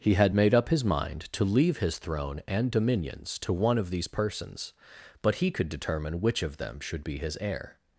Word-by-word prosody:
He 105 -2 +4
had 100 -1 +5
made 105 +3 +6
up 120 0 +6
his 165 -4 +4
mind 80 -5 -1
to 105 - +1
leave 135 - +4
his 85 -5 0
throne 75 -3 -5
and 115 +5 0
dominions 110 -6 0
to - - -3
one 115 +6 +3
of 95 -5 -1
these 90 +1 -2
persons, 105 -3 -4 0.5
but 105 - +3
he 185 0 +1
could - - -1
determine 80 +2 -4
which 115 -3 +2
of 75 -3 -4
them - - -8
should 80 -3 -6
be 75 -3 -6
his 75 0 -4
heir. 100 -2 -5
100 Hz, 210 wpm, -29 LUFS, 80-115 Hz, 0.5 s, made